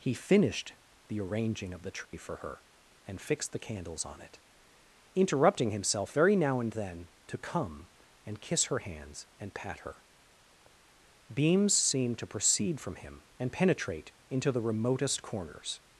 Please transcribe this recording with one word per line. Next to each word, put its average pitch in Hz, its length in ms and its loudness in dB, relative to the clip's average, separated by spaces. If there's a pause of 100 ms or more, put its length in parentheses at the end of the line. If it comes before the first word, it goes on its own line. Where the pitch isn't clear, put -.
He 120 140 0
finished - 580 4 (360)
the 107 100 -2
arranging 101 560 -2
of 82 80 -14
the 92 80 -8
tree - 260 -10
for 82 200 -8
her - 260 -10 (420)
and 95 160 -8
fixed - 300 -4
the - 80 -6
candles 87 440 -8
on 73 160 -10
it, - 200 -20 (760)
interrupting 160 560 4
himself 101 460 0
very 185 240 6
now 139 240 4
and 113 120 -2
then 87 380 -6 (160)
to - 100 -6
come 87 520 -4 (360)
and 107 160 -8
kiss - 260 0
her 135 120 -2
hands 76 480 -10 (140)
and 101 140 -10
pat - 260 -8
her. - 240 -14 (1300)
Beams 175 400 4
seemed 120 460 2
to 117 80 -6
proceed 160 520 0
from 90 180 -8
him 71 260 -16 (180)
and 127 140 -2
penetrate 135 580 2 (180)
into 135 220 0
the 123 80 0
remotest 117 600 0
corners. - 580 -8 (200)